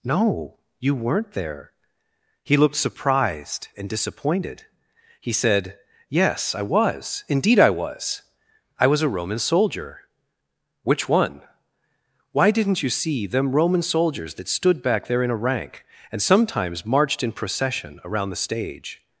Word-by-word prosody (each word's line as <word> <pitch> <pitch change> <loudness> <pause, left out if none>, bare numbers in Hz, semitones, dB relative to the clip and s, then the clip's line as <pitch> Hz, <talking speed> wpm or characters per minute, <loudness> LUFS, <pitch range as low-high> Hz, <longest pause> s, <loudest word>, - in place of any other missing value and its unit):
'No, 185 - 0 0.2
you 140 +2 +1
weren't 195 - -2
there.' 75 -5 -7 0.7
He 145 - +3
looked 145 0 +4
surprised 135 - -1
and 100 0 -8
disappointed. 155 - -3 0.5
He - - -6
said - - +1 0.3
'Yes, - - +1
I - - -4
was. 415 - 0
Indeed 205 - +4
I - - +9
was. - - -4 0.6
I 130 - +6
was 150 +3 +3
a 150 - +3
Roman 95 0 -4
soldier.' 170 - 0 0.8
'Which - - +1
one?' - - +1 0.9
'Why 205 - +5
didn't 210 -4 +1
you 135 - -1
see 125 -4 -1
them 130 +5 0
Roman 170 +5 +3
soldiers 160 - -1
that 90 +1 -12
stood 180 - +2
back 125 - 0
there 125 0 0
in 125 - 0
a 120 - 0
rank, 120 +1 -4 0.3
and 110 -2 -4
sometimes 105 - +2
marched 140 +4 +2
in 120 -3 -1
procession 115 +4 -4
around 100 -2 -3
the - - -8
stage?' - - -5
135 Hz, 145 wpm, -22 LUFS, 110-170 Hz, 0.9 s, I